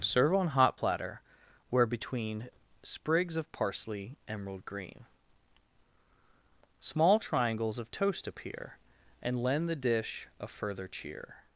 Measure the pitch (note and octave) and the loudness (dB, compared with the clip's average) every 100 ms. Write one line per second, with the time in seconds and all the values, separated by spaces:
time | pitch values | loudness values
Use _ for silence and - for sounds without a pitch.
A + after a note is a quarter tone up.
0 | - B2 D3 G3 F3 C3 B2+ - G#2+ F2+ | 4 4 6 4 4 6 4 6 0 0
1 | F#2 - _ - - - _ B2+ A#2 A#2 | -4 -10 _ -20 -20 -20 _ 2 4 0
2 | - B2 A2 G#2+ B2 _ _ _ - - | -4 -4 -2 -4 -8 _ _ _ -12 -8
3 | - E3 F3+ D#3+ D#3 - G#2 - - G#2 | 0 2 2 -4 -6 -2 -2 -2 -4 -6
4 | G2 C#3 - G#2+ G2 F#2+ - G2+ F#2+ - | -6 -12 -8 -6 -6 -8 -8 -8 -8 -14
5 | - _ _ _ _ _ _ _ _ _ | -20 _ _ _ _ _ _ _ _ _
6 | _ _ _ _ _ _ _ _ - D#3 | _ _ _ _ _ _ _ _ -6 4
7 | E3 G#3+ - C#3 A#2+ A2 A2 A2+ A2+ - | 6 6 4 2 2 2 0 -2 -6 -2
8 | G3 - - - - - - - _ _ | 0 0 -8 -8 -10 -10 -12 -14 _ _
9 | - _ B2 B2 B2 D3 E3+ D#3+ B2+ A#2 | -20 _ -4 0 2 2 0 0 2 2
10 | A2 - - _ A2 - G#2 G2 F#2+ - | 0 -8 -12 _ -12 -6 -4 -4 -6 -8
11 | D2 - - - _ | -8 -10 -12 -18 _